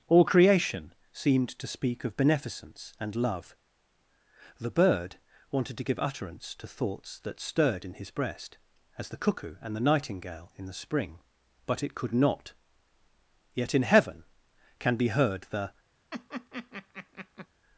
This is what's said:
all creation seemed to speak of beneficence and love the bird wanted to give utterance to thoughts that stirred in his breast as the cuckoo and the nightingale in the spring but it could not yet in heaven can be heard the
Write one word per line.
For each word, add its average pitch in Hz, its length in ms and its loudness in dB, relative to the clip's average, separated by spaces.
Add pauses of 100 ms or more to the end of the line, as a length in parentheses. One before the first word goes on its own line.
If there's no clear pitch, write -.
all 170 180 10
creation 180 680 4 (200)
seemed 131 360 2 (100)
to 127 80 -8
speak - 360 -4
of 113 140 -4
beneficence 139 840 -2
and 104 160 -6
love 113 400 -2 (1000)
the 117 140 -6
bird 104 460 2 (340)
wanted 127 260 -2
to 127 60 -6
give 127 160 -2
utterance - 560 -6
to - 120 -14
thoughts - 520 -6
that - 200 -10
stirred 117 440 0
in 92 120 -12
his - 160 -12
breast - 460 -8 (400)
as 120 120 -10
the - 80 -10
cuckoo 85 440 -4
and 107 140 -8
the 110 60 -4
nightingale 92 760 -2
in 98 100 -12
the 95 80 -12
spring 87 460 -6 (460)
but - 180 -2
it - 120 -8
could 113 180 -4
not 131 400 0 (1000)
yet 123 220 -4
in 131 80 4
heaven - 420 4 (520)
can 120 180 2
be 113 140 0
heard 104 420 0
the 101 220 -6 (2000)